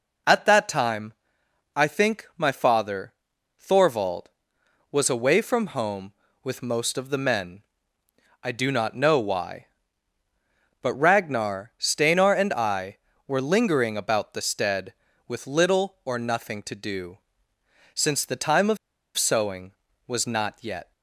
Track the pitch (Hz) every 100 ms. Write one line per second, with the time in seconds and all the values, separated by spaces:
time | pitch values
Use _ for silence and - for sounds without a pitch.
0 | _ _ - 190 - 208 202 151 120 110
1 | 107 _ _ _ _ _ _ - 151 -
2 | 208 220 - - 151 131 131 113 104 98
3 | 104 _ _ _ _ _ - 190 180 113
4 | 95 90 _ _ _ _ _ _ _ 143
5 | 135 123 127 180 220 240 190 135 110 101
6 | 98 _ _ _ 131 127 120 117 117 -
7 | 131 135 135 110 90 95 _ _ _ _
8 | _ _ _ _ 127 117 131 131 110 123
9 | 147 151 101 92 87 95 _ _ _ _
10 | _ _ _ _ _ _ _ _ 127 120
11 | 160 202 165 123 107 98 107 _ - -
12 | 151 175 196 185 202 120 110 95 95 -
13 | _ _ - 135 135 202 233 147 117 104
14 | 95 107 - 107 - - 107 98 95 _
15 | _ _ - 120 135 147 175 190 196 _
16 | - 120 120 117 - 107 - 104 104 95
17 | 87 101 _ _ _ _ _ _ _ -
18 | 156 139 - - - 156 202 214 _ _
19 | _ - - 120 104 92 92 _ _ _
20 | - 120 - 113 107 - 110 90 - _